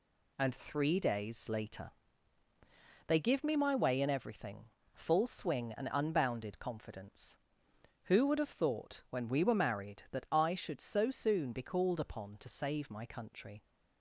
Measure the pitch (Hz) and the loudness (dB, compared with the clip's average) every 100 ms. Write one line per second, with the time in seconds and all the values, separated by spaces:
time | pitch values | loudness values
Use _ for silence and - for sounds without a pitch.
0 | _ _ _ - 135 - - 147 143 185 | _ _ _ 0 0 0 -6 0 2 4
1 | 156 104 104 117 - 110 107 - 82 _ | 2 0 -2 -6 -2 -2 -2 -8 -12 _
2 | _ _ _ _ _ _ - - - - | _ _ _ _ _ _ -20 -20 -20 -20
3 | - 160 180 269 302 302 285 269 151 131 | 2 4 4 2 2 2 2 4 4 4
4 | 139 135 - - 107 107 110 _ _ - | 2 0 -4 -10 -10 -12 -16 _ _ -12
5 | - 170 240 - 185 131 117 110 131 139 | 2 4 4 -2 0 0 -2 -4 -2 0
6 | 151 160 131 117 110 - - 113 - 95 | 0 2 0 -2 -8 -8 -8 -8 -12 -14
7 | 98 - - - _ _ _ _ - _ | -14 -10 -10 -12 _ _ _ _ -20 _
8 | - 190 277 294 294 - 156 110 - - | 4 4 6 2 -2 0 0 0 -8 -14
9 | - 127 113 135 190 220 143 104 101 101 | -8 -6 0 2 4 4 2 0 -6 -12
10 | - 131 - 156 160 185 - 147 - 208 | -6 -8 0 2 2 0 -6 -4 0 0
11 | 233 262 220 202 135 117 - 180 185 170 | 2 2 2 2 0 -4 -4 0 2 0
12 | 135 120 101 104 - - 143 151 143 107 | -4 -6 -10 -10 -4 -2 0 -2 -4 -8
13 | 117 - 110 - 107 104 _ _ _ _ | -8 -10 -10 -12 -16 -16 _ _ _ _